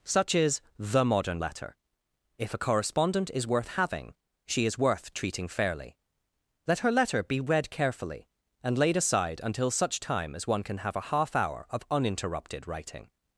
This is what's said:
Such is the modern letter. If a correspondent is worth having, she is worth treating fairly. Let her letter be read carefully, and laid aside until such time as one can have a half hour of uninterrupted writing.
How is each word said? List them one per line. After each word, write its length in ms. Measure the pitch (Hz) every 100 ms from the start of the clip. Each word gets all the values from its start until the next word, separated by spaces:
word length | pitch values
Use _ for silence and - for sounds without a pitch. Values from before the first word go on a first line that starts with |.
Such 320 | - 196 190
is 260 | 175 156 - _ -
the 280 | 104 127
modern 340 | 123 104 92 85
letter. 380 | 80 - - _ _ _ _ _ _ -
If 160 | 110
a 40 | -
correspondent 760 | - 107 107 - 165 190 190
is 140 | 127 117
worth 220 | 120 120
having, 460 | - 180 80 62 - _ _
she 200 | - -
is 140 | 113 -
worth 340 | 131 104 -
treating 360 | - 101 - 90
fairly. 480 | - 98 78 62 _ _ _ _ _ _ _ -
Let 120 | 175
her 120 | 240
letter 320 | 240 247 123
be 180 | 92 135
read 280 | 135 160 -
carefully, 580 | - 139 - 85 69 - _ _ _
and 140 | 123 123
laid 200 | 151 175
aside 440 | - 107 87 82
until 280 | 110 110 127
such 280 | - 180 -
time 360 | - 117 80
as 120 | 73 -
one 160 | 107
can 160 | 101 98
have 160 | 104
a 140 | 95 -
half 240 | 147 156
hour 320 | 131 90 67 -
of 140 | 120 -
uninterrupted 760 | 147 120 92 92 80 - 69 73
writing. 420 | 80 76 67 52 _ _